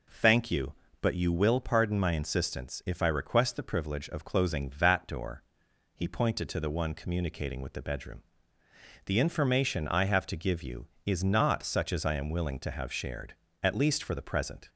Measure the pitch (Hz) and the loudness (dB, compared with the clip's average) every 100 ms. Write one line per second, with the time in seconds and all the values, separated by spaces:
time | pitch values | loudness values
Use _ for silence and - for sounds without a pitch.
0 | _ - 113 117 117 78 67 - _ _ | _ 2 6 6 4 -2 -2 -8 _ _
1 | 98 78 87 85 104 127 - 117 110 104 | 0 2 2 4 4 4 2 2 2 2
2 | 90 82 78 90 - 67 65 - - 87 | 2 2 0 0 0 -6 -10 -8 -6 0
3 | 85 76 - - - - - 90 78 73 | 2 0 2 2 2 -4 -4 -4 -2 -6
4 | - 76 - 98 90 78 67 69 87 92 | -6 -10 -2 2 2 0 -4 2 2 2
5 | - 67 57 58 _ _ _ _ _ _ | -2 -6 -6 -10 _ _ _ _ _ _
6 | 87 - 117 113 78 85 78 80 80 78 | -6 0 0 0 -4 -2 -2 0 -2 -2
7 | 90 87 87 - 69 65 65 - 71 71 | -2 0 -2 -2 -6 -4 -8 -8 -6 -6
8 | - 55 _ _ _ _ _ - - - | -6 -16 _ _ _ _ _ -20 -20 -16
9 | - 98 165 - 135 127 139 87 76 87 | 0 2 2 2 2 2 2 -2 0 2
10 | 95 98 - 78 92 85 64 60 - _ | 2 2 0 -2 0 0 -4 -8 -12 _
11 | - 90 95 107 147 87 - 101 - 85 | -2 0 4 4 2 0 -2 -2 -2 -2
12 | 80 76 73 82 78 67 78 71 64 - | 0 0 -2 -2 -2 -4 -6 -6 -6 -6
13 | 69 57 50 - _ _ 95 104 151 - | -6 -8 -12 -18 _ _ -2 2 0 0
14 | - 71 - 76 67 - - | -2 -6 -2 -2 -2 -10 -16